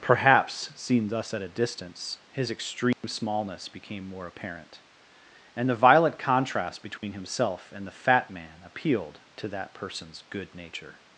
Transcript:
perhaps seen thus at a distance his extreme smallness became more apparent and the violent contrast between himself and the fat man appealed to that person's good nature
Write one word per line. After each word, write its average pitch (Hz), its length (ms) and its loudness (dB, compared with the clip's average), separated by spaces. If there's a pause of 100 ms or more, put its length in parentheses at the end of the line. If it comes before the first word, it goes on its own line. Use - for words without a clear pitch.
perhaps 120 720 4
seen 113 360 0
thus 113 220 -4
at 104 120 -4
a 92 40 -8
distance 90 680 -6 (140)
his 131 180 -4
extreme - 580 -2
smallness 107 640 -6
became 95 400 -12
more 92 160 -10
apparent 85 540 -14 (760)
and 123 140 0
the 123 60 2
violent 135 420 8
contrast 127 640 0
between 101 320 -10
himself 98 580 -4
and 101 140 -12
the 92 60 -10
fat 127 400 2
man 82 340 -16
appealed 98 540 -4 (180)
to 120 120 -8
that 95 260 -8
person's 90 540 -12
good 95 260 -10
nature 82 460 -14 (160)